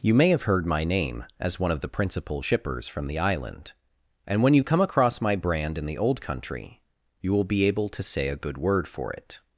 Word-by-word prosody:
You 110 Hz, 0 st, +4 dB
may 155 Hz, +8 st, +8 dB
have 175 Hz, -5 st, +3 dB
heard 95 Hz, -5 st, +2 dB
my 80 Hz, -2 st, 0 dB
name 80 Hz, -9 st, -1 dB
as 90 Hz, 0 st, -1 dB
one 90 Hz, -1 st, 0 dB
of 80 Hz, -5 st, -1 dB
the -, -, -5 dB
principal 90 Hz, -7 st, -3 dB
shippers 65 Hz, -2 st, -1 dB
from 70 Hz, -1 st, -5 dB
the 75 Hz, +3 st, -5 dB
island, -, -, -3 dB, 0.5 s
and 105 Hz, +5 st, +1 dB
when 140 Hz, +2 st, +7 dB
you 140 Hz, -, +7 dB
come 165 Hz, +6 st, +2 dB
across 130 Hz, -12 st, +3 dB
my 105 Hz, -2 st, +2 dB
brand 80 Hz, -4 st, -2 dB
in 75 Hz, -2 st, -5 dB
the 75 Hz, -, -6 dB
old 120 Hz, +4 st, +1 dB
country 70 Hz, -4 st, -8 dB, 0.4 s
you 95 Hz, -, -2 dB
will 100 Hz, 0 st, +3 dB
be 100 Hz, 0 st, +2 dB
able 105 Hz, +1 st, +1 dB
to -, -, -9 dB
say 70 Hz, -, +2 dB
a 70 Hz, -, -4 dB
good 70 Hz, -1 st, -7 dB
word 95 Hz, +4 st, +1 dB
for -, -, -8 dB
it." -, -, -8 dB
95 Hz, 230 wpm, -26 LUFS, 75-105 Hz, 0.5 s, may